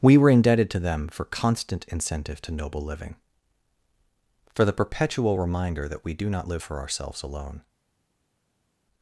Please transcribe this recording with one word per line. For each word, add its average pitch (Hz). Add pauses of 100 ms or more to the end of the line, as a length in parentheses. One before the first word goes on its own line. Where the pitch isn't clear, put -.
We 135
were 143
indebted 117
to 98
them 80
for 80
constant -
incentive 78
to -
noble 76
living; 76 (1400)
for 113
the 101
perpetual 107
reminder 87
that 76
we 80
do 101
not 92
live 85
for 73
ourselves -
alone. 71 (1400)